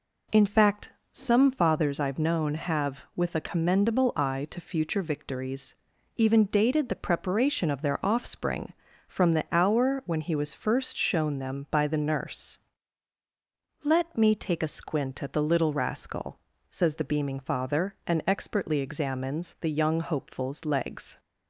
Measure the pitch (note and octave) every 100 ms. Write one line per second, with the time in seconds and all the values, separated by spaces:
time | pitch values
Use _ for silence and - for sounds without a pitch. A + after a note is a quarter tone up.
0 | _ _ _ G#3+ G#3 - G#3 G3+ - _
1 | _ - - A#3+ C#4 - E3+ D3+ D3+ C#3+
2 | C#3 C#3 D#3 E3 D3+ D#3 - D#3 C#3+ C#3
3 | - - F3 D#3+ - E3+ E3 F#3+ G3+ A3+
4 | C4 - C3+ C3+ D3 - - D#3+ D#3 G3+
5 | D#3+ C#3+ - C3 C3 C3+ - - _ _
6 | _ - A3 A3 G#3 G3+ A3+ D4+ B3+ -
7 | - F3 - G3+ C#4 - D#3+ C#3 C#3+ C#3
8 | G3 A#3 - - - - - - _ -
9 | _ - F3 D#3+ - E3+ F#3 A3+ B3+ C#4
10 | A3 D#3+ D#3 D3+ D3 - G#3+ B3 - -
11 | - F3 D3+ C#3 C3 C3+ C#3+ D3+ D3 D3+
12 | D3+ D3+ - - - - _ _ _ _
13 | _ _ _ _ _ _ _ _ C#4+ E4
14 | E4 - A3 G#3+ - E3+ D#3 - - D3+
15 | C3+ - C#3 D#3 D3+ E3+ D#3+ C#3+ B2+ C3+
16 | - - - - _ _ _ - E3+ D3+
17 | C#3+ D3+ C#3+ C3+ - C3 C3 D3 G3 _
18 | - E3+ - G3 - G#3 - D3+ C3+ -
19 | C#3 B2+ C3 D3+ F3 - D#3+ D3 D#3 D#3+
20 | D3+ C#3+ - - C3 C#3+ D3+ C#3+ - G#2+
21 | - - _ _